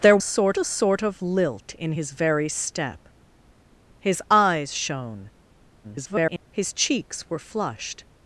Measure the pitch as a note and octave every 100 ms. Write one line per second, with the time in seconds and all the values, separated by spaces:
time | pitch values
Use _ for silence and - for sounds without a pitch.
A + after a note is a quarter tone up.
0 | G#3 G#3 - - G3 F#4+ F4+ - G#3 G3
1 | G#3+ F#3+ F3+ F#3+ E3 G#2+ - - E3 D#3
2 | C#3+ C#3 D#3+ D3+ D3+ - - - C#3 E2+
3 | - _ _ _ _ _ _ _ _ -
4 | G3+ F3+ - G#3+ G3 E3 C#3+ - - C3+
5 | B2 G#2 G2 _ _ _ _ _ G#2+ A2
6 | - G3 D#3+ F3 _ - F#3+ - - B3+
7 | - - - E3 - A3 F3 A2 - -
8 | - _